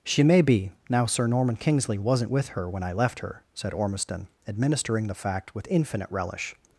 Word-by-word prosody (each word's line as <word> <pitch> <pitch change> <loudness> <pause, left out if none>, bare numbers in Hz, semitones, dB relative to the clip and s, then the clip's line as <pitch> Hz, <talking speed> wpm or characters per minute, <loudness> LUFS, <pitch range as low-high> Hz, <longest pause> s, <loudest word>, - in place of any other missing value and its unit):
"She 145 - +3
may 175 +4 +8
be, 110 - +3 0.2
now. 120 -1 +3
Sir 120 +2 +1
Norman 125 0 +2
Kingsley 120 -2 +1
wasn't 120 +3 0
with 135 0 0
her 90 -2 -6
when 95 -1 -6
I 90 - -4
left 120 +5 0
her," - - -11
said - - -6
Ormiston, 100 -2 -3 0.2
administering 115 -2 0
the 100 - -5
fact 95 -1 -6
with 105 -2 -9
infinite 135 - -1
relish. - - -5
115 Hz, 195 wpm, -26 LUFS, 100-130 Hz, 0.2 s, may